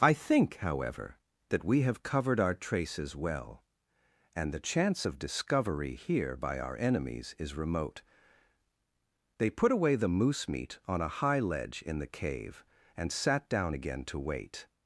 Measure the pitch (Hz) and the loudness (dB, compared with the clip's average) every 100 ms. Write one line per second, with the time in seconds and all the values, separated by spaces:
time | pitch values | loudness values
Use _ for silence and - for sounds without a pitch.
0 | 143 156 - 302 - - 90 69 60 57 | 6 4 6 6 6 2 -2 0 -2 -6
1 | 50 - _ _ _ 82 80 139 127 113 | -12 -14 _ _ _ -2 4 4 4 0
2 | - 139 131 117 92 90 - 98 80 - | 0 0 2 4 2 0 -2 -2 -2 -4
3 | 71 71 82 73 57 57 _ _ _ _ | -6 -4 -4 -4 -6 -16 _ _ _ _
4 | _ _ _ 87 78 73 - 165 196 185 | _ _ _ -4 -2 -2 -2 0 2 0
5 | 92 69 73 - - 139 107 73 71 62 | -4 -4 -6 -6 0 0 0 -2 -4 -6
6 | - 160 69 65 69 67 64 62 123 113 | -2 0 0 -4 -4 -4 -6 -2 0 2
7 | 65 60 - - 78 71 80 85 73 - | 0 -6 -10 -8 -6 -4 0 0 -2 -6
8 | _ _ _ _ _ _ _ _ _ _ | _ _ _ _ _ _ _ _ _ _
9 | _ _ _ _ 110 - 233 247 160 131 | _ _ _ _ -2 4 2 4 4 4
10 | 101 90 127 143 - 67 65 - - 90 | 4 4 2 0 -4 -6 -6 -10 -4 -2
11 | 80 - 143 143 101 76 57 - - 78 | -2 0 0 2 0 -2 -6 -8 -6 -4
12 | 71 - 78 65 50 - _ _ _ - | -6 -6 -4 -4 -8 -14 _ _ _ -6
13 | 87 - 151 139 _ 107 87 73 69 67 | -4 0 0 0 _ 0 0 -2 -4 -6
14 | 67 73 69 69 50 - - _ | -6 -6 -4 -4 -6 -16 -18 _